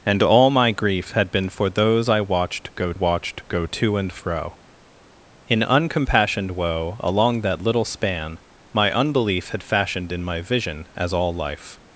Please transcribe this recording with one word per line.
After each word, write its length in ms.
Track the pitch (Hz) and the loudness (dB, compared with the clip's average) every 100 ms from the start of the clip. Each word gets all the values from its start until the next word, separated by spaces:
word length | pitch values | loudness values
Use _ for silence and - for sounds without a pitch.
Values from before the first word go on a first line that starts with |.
And 180 | - 101 | 0 2
all 260 | 92 113 131 | 6 6 6
my 220 | 135 120 | 4 2
grief 400 | 104 104 95 - | 0 0 -2 -2
Had 200 | 113 95 | -2 0
been 180 | 98 92 | 0 -2
for 200 | - 101 | -2 -2
those 400 | 92 110 113 117 | 2 2 2 2
I 120 | 107 | 0
watched 520 | 101 90 90 - - | 2 0 0 -6 -12
go 180 | - 90 | -4 -4
watched 540 | 87 90 85 - - - | 0 0 0 -4 -14 -6
go 180 | 87 82 | -4 -4
to 300 | - 113 101 | -2 0 0
and 160 | 95 | -4
fro. 440 | - 92 82 80 - - - - - - - - - - | -6 -6 -6 -6 -12 -20 -20 -20 -20 -20 -20 -20 -20 -2
In 140 | 113 | 0
uncompassioned 880 | 110 135 160 165 135 117 107 - 95 | 4 2 2 -2 2 2 2 0 -4
woe 440 | 90 85 82 82 104 | -2 -2 0 -4 -4
Along 420 | 90 98 117 117 | 0 2 2 2
that 200 | 104 82 | -2 -2
little 220 | 104 117 | 0 0
span 560 | 107 - 101 87 78 80 - - - | -2 -2 -2 -2 -6 -10 -18 -20 -4
my 180 | 107 104 | 2 2
unbelief 580 | 117 147 139 107 90 - | 2 2 2 2 -2 -2
Had 120 | 95 | -10
fashioned 500 | - 104 95 92 85 | 0 0 0 -4 -6
in 120 | 87 | -6
my 160 | 87 85 | -4 -6
vision 480 | 87 123 92 76 82 - | -2 -2 -2 -10 -12 -6
as 160 | 87 | -2
all 220 | 87 90 | 0 -2
life. 460 | 85 73 76 - - - | -2 -6 -8 -14 -20 -20